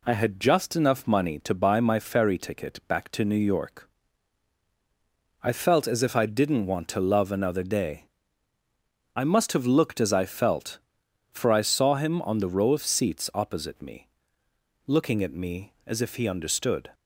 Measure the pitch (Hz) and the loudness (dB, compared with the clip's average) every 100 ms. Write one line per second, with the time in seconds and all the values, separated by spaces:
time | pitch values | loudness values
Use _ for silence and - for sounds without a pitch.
0 | - 107 110 95 120 180 - 170 143 135 | 0 0 0 2 4 4 2 2 2 2
1 | - 104 90 76 - 95 98 107 117 110 | 2 2 2 -4 -4 0 4 4 2 0
2 | - 123 107 90 - - - - _ 87 | 0 2 2 0 -6 -10 -10 -12 _ -4
3 | - - 104 104 101 92 71 - - _ | -4 -4 0 2 2 0 -4 -14 -20 _
4 | _ _ _ _ _ _ _ _ _ _ | _ _ _ _ _ _ _ _ _ _
5 | _ _ _ _ - 120 - 165 117 120 | _ _ _ _ -4 0 2 2 2 -2
6 | 123 120 107 107 147 139 92 92 87 104 | 0 0 0 0 0 0 0 -4 -4 -2
7 | 92 104 95 98 95 90 92 104 82 73 | 2 2 2 -2 -2 -2 -2 -2 -2 -8
8 | _ _ _ _ _ _ _ _ _ _ | _ _ _ _ _ _ _ _ _ _
9 | _ 117 139 208 - 160 123 139 156 - | _ -2 2 2 2 0 4 4 4 0
10 | 107 98 95 - 117 80 - - _ _ | 0 2 0 0 0 0 -6 -16 _ _
11 | _ _ _ - 120 107 104 - 135 139 | _ _ _ -2 2 2 2 2 2 2
12 | 156 170 - 110 95 92 110 147 - - | 0 -2 -2 -2 0 0 2 0 -2 -2
13 | 113 - - 98 104 82 76 - 69 55 | -2 -2 -6 -6 -6 -6 -10 -12 -16 -16
14 | _ _ _ _ _ _ _ _ - 147 | _ _ _ _ _ _ _ _ -2 -2
15 | - 113 92 73 90 90 101 _ - 110 | 0 -2 -2 -6 -8 -8 -12 _ -8 -4
16 | 117 - 110 92 80 - 131 80 - _ | -4 -2 -4 -2 -4 -2 -2 -4 -6 _